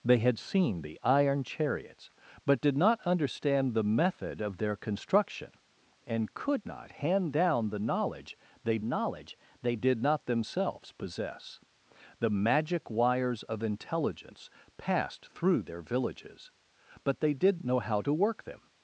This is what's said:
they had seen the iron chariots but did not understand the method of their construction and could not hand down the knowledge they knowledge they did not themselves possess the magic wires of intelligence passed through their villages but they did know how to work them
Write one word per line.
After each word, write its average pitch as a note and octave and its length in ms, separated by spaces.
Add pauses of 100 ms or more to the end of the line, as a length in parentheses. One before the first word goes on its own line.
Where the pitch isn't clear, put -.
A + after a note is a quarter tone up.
they B2 140
had A#2 220
seen C3 420
the D2+ 220
iron C#3 400
chariots - 640 (360)
but C#3 160
did C#3+ 140
not G#3 300
understand C#3 720
the A2 80
method G#2 580
of G#2 160
their G#2 180
construction - 760 (560)
and A2+ 260
could C#4 320
not B2 280
hand F3 400
down C#3+ 360
the G2+ 100
knowledge A2 580 (260)
they A2+ 200
knowledge A#2 540 (240)
they A#2+ 160
did A#2 260
not D3 240
themselves - 680
possess - 680 (580)
the A2+ 120
magic C#3+ 580
wires B2 540
of A2 200
intelligence A2 880 (280)
passed - 500
through E3 360
their E2+ 200
villages - 680 (540)
but C3+ 160
they D3+ 140
did F3 260
know B2 200
how G#2 220
to C#3 100
work G3+ 320
them - 240 (160)